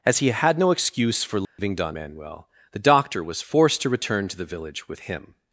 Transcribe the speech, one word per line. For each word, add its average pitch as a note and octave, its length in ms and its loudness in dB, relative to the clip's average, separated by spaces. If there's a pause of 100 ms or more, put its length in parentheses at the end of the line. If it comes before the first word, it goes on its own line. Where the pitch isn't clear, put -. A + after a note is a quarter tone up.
As B2 140 4
he C3+ 120 2
had D#3 280 2
no E3 140 4
excuse A#2+ 520 0
for - 160 -4
leaving G2 360 -6
Don E2 200 -4
Manuel D#2 560 -14 (240)
the G#2 60 -10
doctor C3+ 460 4
was E2 160 -6
forced D#3 400 2
to C#3 80 -2
return G#2 400 -2
to F2 80 -10
the F2+ 80 -8
village D#2+ 420 -10
with - 140 -14
him. - 340 -10 (180)